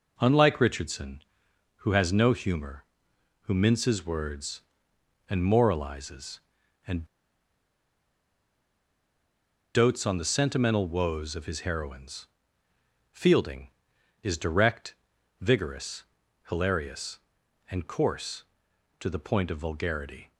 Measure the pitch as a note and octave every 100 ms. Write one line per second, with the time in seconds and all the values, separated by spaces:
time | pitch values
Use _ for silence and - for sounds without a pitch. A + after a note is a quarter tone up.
0 | _ _ B2 D3 D3+ D3+ A2+ - D#2 -
1 | C#2 C2+ _ _ _ _ _ _ A2 G2
2 | F2 G2+ A#2+ A2+ G2+ E2+ C#2+ C2+ _ _
3 | _ _ _ _ - F#2+ G#2+ A#2 B2+ G#2
4 | E2+ D#2+ D2+ C#2+ - - _ _ _ _
5 | _ _ _ F#2+ F2+ A2+ A#2 D#2+ C#2+ C#2+
6 | C#2 C2+ - - _ _ _ _ - F2
7 | D#2+ _ _ _ _ _ _ _ _ _
8 | _ _ _ _ _ _ _ _ _ _
9 | _ _ _ _ _ _ _ A#2+ A#2+ -
10 | G#2+ F#2 E2 - C#3 C3+ A#2+ G#2+ F#2 F2
11 | F2 D#2 D#2 D#2+ D#2 D#2 F2+ E2 D2 C#2
12 | C2 - - _ _ _ _ _ _ _
13 | _ - F3 D3+ D#2 C2+ C2+ _ _ _
14 | _ _ G#2+ E2 F2 E2 A2+ - - _
15 | _ _ _ _ F#2 A#2+ D#2 C#2 - -
16 | _ _ _ _ - E2+ F#2 F2+ C#2+ C2
17 | - - _ _ _ _ - F#2 - -
18 | C#3 C#2+ - - _ _ _ _ _ _
19 | G2 D#2+ - G#2+ F2 D#2 E2 D2+ F2 D#2
20 | C#2 C2 -